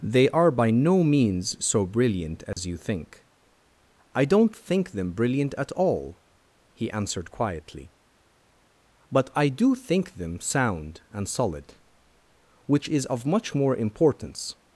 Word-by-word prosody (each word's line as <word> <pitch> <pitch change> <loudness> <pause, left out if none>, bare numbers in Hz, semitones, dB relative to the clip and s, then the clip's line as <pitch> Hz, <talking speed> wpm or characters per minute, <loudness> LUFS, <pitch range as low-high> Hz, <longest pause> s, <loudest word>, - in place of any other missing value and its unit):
They 125 +5 +5
are 165 +2 +5
by 120 -7 +2
no 170 +11 +5
means 120 - +2
so 105 -3 +3
brilliant 95 -6 -1
as 85 - -6
you 90 -1 -6
think." - - -8 0.9
"I 130 +2 +4
don't 215 +8 +5
think 185 -2 -2
them 95 -4 -5
brilliant 130 +8 0
at 140 0 -5
all," 175 - -1 0.6
he 115 0 -5
answered 105 -4 -5
quietly; - - -7 1.2
"but 135 -1 +2
I 145 -1 +4
do 250 - +3
think 190 -8 -2
them 85 -1 -9
sound 85 - -2
and 100 -2 -6
solid, 80 - -4 0.9
which 145 +1 +1
is 150 -4 0
of 125 -1 -5
much 210 +9 0
more 135 -3 +2
importance. 105 -2 -1
125 Hz, 140 wpm, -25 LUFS, 100-150 Hz, 1.2 s, They